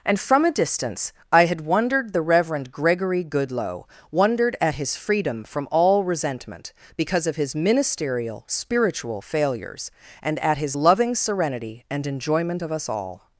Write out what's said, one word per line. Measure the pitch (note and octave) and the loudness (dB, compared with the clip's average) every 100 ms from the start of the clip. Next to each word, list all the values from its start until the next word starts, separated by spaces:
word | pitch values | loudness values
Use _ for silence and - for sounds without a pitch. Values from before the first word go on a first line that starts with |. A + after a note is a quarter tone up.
And | - G3+ | 0 -2
from | - C4+ | 4 4
a | E4+ | 4
distance | - D#3 - B2 - - _ _ | 2 -2 -2 -6 -6 -10 _ _
I | E3 | 6
had | E3+ E3+ | 6 0
wondered | D#3 F#3+ A#3+ C4+ A3+ | 0 0 2 0 0
the | F3+ | -2
Reverend | D#3+ E3+ D#3+ D3+ B2+ | 4 4 4 -4 -6
Gregory | C#3+ D#3+ F3+ F#3+ F3+ | 0 0 2 0 -2
Goodloe, | D#3+ C#3+ C3+ B2 G2+ F2+ - - - | 0 -2 0 -2 -4 -6 -12 -20 -4
wondered | D#3+ G3+ A#3 A#3+ - | 2 4 4 0 2
at | E3 | -2
his | C#3 C3+ | 0 -6
freedom | - - G#3 D3+ A2+ | -6 -2 0 0 -6
from | G#2+ D3 C#3+ | -6 -6 0
all | D#3+ F3+ G3+ | 2 4 4
resentment | F3+ D#3+ D3 B2+ - E2+ - _ - - | 2 -2 -2 -6 -10 -14 -16 _ -14 -4
because | D#3+ F3+ D#3+ | 0 0 0
of | |
his | D3+ C#3+ | -2 -2
ministerial | D3+ F3 B3+ C#4 - D3 B2 A2+ G#2+ - | 0 2 2 0 -4 -2 -2 -4 -8 -8
spiritual | - - A#3+ G#3+ - A#2+ G#2 | -8 -2 0 2 0 -6 -8
failures | - D#3 D3 A#2+ F2+ - - _ - - | -4 0 0 -2 -8 -12 -14 _ -20 -8
and | D3+ D3+ | -4 -2
at | D#3+ D3 | 0 0
his | D3 | -2
loving | C#3 D#3+ F#3+ A#3+ | 4 4 6 2
serenity | A#3+ - G3 D#3 B2 A2+ A2+ _ | 0 -4 -2 -2 -4 -8 -12 _
and | C#3+ | -6
enjoyment | C#3+ C3+ D3+ D#3 E3+ F3 | -4 -6 -2 0 0 -4
of | E3 | -4
us | D#3 - | -6 -4
all. | G#2+ F#2+ F2+ _ | -6 -6 -12 _